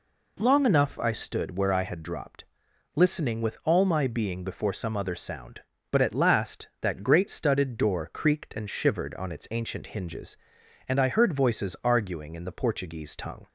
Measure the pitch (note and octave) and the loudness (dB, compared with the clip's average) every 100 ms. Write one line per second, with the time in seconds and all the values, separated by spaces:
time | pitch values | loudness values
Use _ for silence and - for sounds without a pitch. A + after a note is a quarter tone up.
0 | _ _ _ - A3+ C#4+ C#4 D#3 C#3+ - | _ _ _ 0 4 6 6 6 4 0
1 | A#2 G#2+ - G#2+ E2+ F2+ G2 F#2 F#2 E2+ | -2 -2 -4 -2 -2 0 2 2 0 -6
2 | D#2+ D#2 - - - _ _ _ _ - | -6 -8 -8 -18 -20 _ _ _ _ 4
3 | F3+ - C3+ A2+ A2+ - - F3 F#3+ D#3 | 4 4 -2 0 -2 -2 2 4 4 2
4 | C3+ A#2 G2+ F2+ F#2 - G#2 - A2+ G#2+ | 2 0 -2 -2 -6 -2 -2 0 -2 -2
5 | F#2+ F2 - D2+ B1 - _ _ _ C#3 | -2 -4 -6 -8 -10 -18 _ _ _ 2
6 | A#2+ B2+ F3 A#2+ A2 - - _ G#2+ D2+ | 2 2 2 2 0 -10 -16 _ -4 -2
7 | G#2+ D#3 G3 - D3 C#3 C3+ A2+ A2 F2+ | 4 4 4 -2 0 0 0 0 0 0
8 | D#2+ - D#3 D3 - - G#2+ - C#3+ G2+ | -4 -2 0 0 -4 -8 -8 0 0 0
9 | C#2+ - F#2 D#2+ - A#2 A2+ - G#2 G#2+ | -6 -6 -8 -8 -6 -6 -4 -8 -8 -6
10 | F2 A#1 - - _ _ _ - - C3 | -6 -8 -10 -14 _ _ _ -18 -2 0
11 | C3 - A3+ C#3 C3 A2+ F#2+ - B2 A#2+ | 2 4 2 4 2 2 -4 -2 2 2
12 | G2 E2 D2+ E2+ F2 - B2 - F2 D#2+ | 0 -6 -6 -8 -8 -2 -2 -2 -6 -8
13 | D2 - D#2+ B1+ - | -8 -8 -8 -10 -16